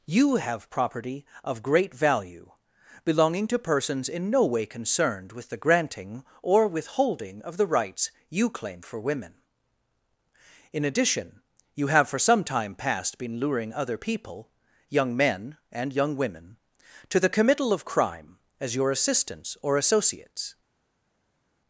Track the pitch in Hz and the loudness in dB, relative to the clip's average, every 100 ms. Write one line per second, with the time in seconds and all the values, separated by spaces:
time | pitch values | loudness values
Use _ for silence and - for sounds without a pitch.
0 | - 190 285 240 120 113 - - 123 123 | 2 2 4 2 -2 -6 -6 -2 -2 -2
1 | 120 135 _ - - 117 117 156 196 127 | -8 -10 _ -10 -6 -6 2 2 2 0
2 | 151 123 92 87 90 _ _ _ _ - | 2 2 -2 -16 -20 _ _ _ _ -6
3 | - 160 160 175 214 240 202 143 - 135 | 0 4 4 2 -2 -2 0 0 0 -4
4 | 127 170 185 262 175 117 107 120 110 - | -4 -4 0 2 2 0 -4 -6 -2 0
5 | 151 98 95 113 - 120 147 170 156 - | 0 -2 -10 -14 -12 -4 4 4 2 -10
6 | 95 117 - - - 202 214 160 - - | -12 -14 -16 -10 2 4 4 -2 -4 0
7 | 269 143 101 101 170 175 196 139 101 - | 0 0 -8 -12 -12 -2 2 2 0 -4
8 | - _ _ 170 233 - 104 87 - 117 | -6 _ _ -2 -2 -2 -10 -10 -12 -6
9 | 117 147 87 _ _ _ _ _ _ _ | -4 -4 -8 _ _ _ _ _ _ _
10 | _ _ _ _ - - _ 156 147 143 | _ _ _ _ -20 -20 _ -4 0 0
11 | 254 - 87 - _ _ _ - 139 151 | 0 0 -6 -18 _ _ _ -4 4 4
12 | 139 135 - 233 165 131 104 95 135 101 | 4 2 4 4 2 -2 -4 -4 -4 -2
13 | 90 - 120 117 143 127 110 117 127 110 | -4 -6 -8 -4 -2 -2 -4 -6 -6 -4
14 | - 226 - 90 - _ _ _ _ 139 | -4 -6 -8 -14 -16 _ _ _ _ 0
15 | 131 120 139 95 117 151 _ 117 135 135 | 0 2 2 2 -8 -16 _ -8 -4 0
16 | 147 135 127 82 85 110 _ _ - - | -2 0 -4 -6 -20 -20 _ _ -20 -20
17 | - 233 185 - 226 285 254 190 - - | -2 2 2 4 4 4 2 0 0 0
18 | 110 82 76 - _ _ 135 123 135 135 | 0 -2 -18 -20 _ _ -6 -2 0 2
19 | - 262 - 80 - - 143 139 139 214 | 2 2 0 -8 -12 -6 0 2 4 4
20 | - - - - - - _ _ _ _ | 2 0 -12 -10 -10 -12 _ _ _ _
21 | _ _ _ _ _ _ | _ _ _ _ _ _